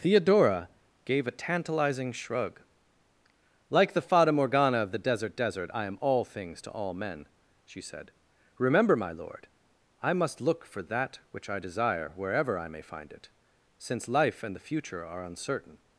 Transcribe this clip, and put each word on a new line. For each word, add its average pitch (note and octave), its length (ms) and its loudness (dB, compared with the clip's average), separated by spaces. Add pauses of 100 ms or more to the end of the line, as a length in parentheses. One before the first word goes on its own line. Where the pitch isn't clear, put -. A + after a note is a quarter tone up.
Theodora E3 680 4 (360)
gave C3 220 2
a B2 100 -8
tantalizing D3 720 -2
shrug. A#2 520 -6 (1040)
"Like F#3 240 4
the F3 80 2
Fata E3 300 6
Morgana C#3 480 4
of G2+ 120 -2
the G#2+ 140 -6
desert A2 300 0
desert, F#2+ 380 -2
I G#2+ 140 -4
am G2 120 -8
all C3 260 2
things F2 360 -10
to - 80 -12
all G2 220 -6
men," F2 380 -8 (340)
she - 160 -14
said. - 320 -14 (460)
"Remember, E3 360 6
my F#2+ 180 0
lord, - 360 -12 (540)
I D3 100 0
must F3 280 -2
look D3+ 240 -2
for - 180 -10
that A#2+ 380 -6 (100)
which - 180 -12
I G2+ 120 -4
desire F2+ 560 -2
wherever G2+ 420 -2
I E2+ 80 -6
may D#2 160 -12
find D2+ 300 -14
it, - 160 -20 (500)
since A#2 300 -6
life C3 340 2
and G#2+ 100 -8
the - 140 -14
future F#2 400 -8
are F2+ 160 -10
uncertain." F2 560 -8 (200)